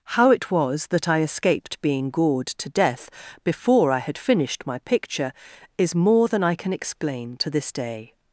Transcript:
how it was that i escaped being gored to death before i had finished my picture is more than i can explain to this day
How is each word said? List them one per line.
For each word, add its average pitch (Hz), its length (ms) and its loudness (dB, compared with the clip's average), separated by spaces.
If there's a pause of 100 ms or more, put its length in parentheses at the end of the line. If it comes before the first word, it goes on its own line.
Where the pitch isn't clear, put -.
how 247 260 4
it - 200 2
was 151 360 0
that 175 200 0
i 160 140 2
escaped - 600 -2
being 135 280 -2
gored 139 380 0
to - 220 -12
death 139 400 0 (340)
before 180 480 2
i 131 80 0
had - 180 -6
finished - 500 0
my 127 120 -6
picture - 520 -2 (460)
is 175 180 0
more 220 320 4
than 208 160 0
i 170 120 2
can 185 180 -6
explain 123 640 -8
to - 120 -4
this 143 220 -2
day 117 460 -8 (180)